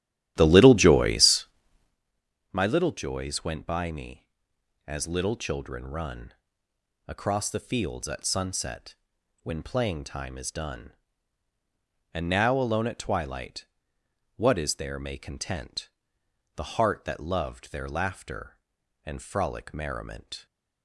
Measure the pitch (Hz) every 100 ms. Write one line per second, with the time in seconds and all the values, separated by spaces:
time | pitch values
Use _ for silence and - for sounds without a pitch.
0 | _ _ _ - 80 90 135 151 90 67
1 | 58 57 - - - _ _ _ _ _
2 | _ _ _ _ _ 95 101 156 175 -
3 | 71 65 69 - 87 80 - 85 87 78
4 | 62 65 _ _ _ _ _ _ - 73
5 | 78 87 95 117 - 71 67 62 65 78
6 | 78 60 57 _ _ _ _ _ _ _
7 | - - - 101 - 101 - 127 82 62
8 | - - - 95 92 - 69 58 - -
9 | _ _ _ _ - 80 - 127 113 78
10 | 67 69 67 65 64 80 78 60 - _
11 | _ _ _ _ _ _ _ _ _ _
12 | _ 82 85 92 117 135 123 110 117 -
13 | - 95 73 65 62 - _ _ _ _
14 | _ _ _ - 117 101 73 - 69 69
15 | 69 67 - 71 - 82 58 - - _
16 | _ _ _ _ _ - 80 - 110 85
17 | - - 80 92 67 62 - 71 67 76
18 | 92 - - 58 - _ _ _ _ _
19 | 78 69 - 101 82 58 - 76 73 60
20 | 53 55 - - - _ _ _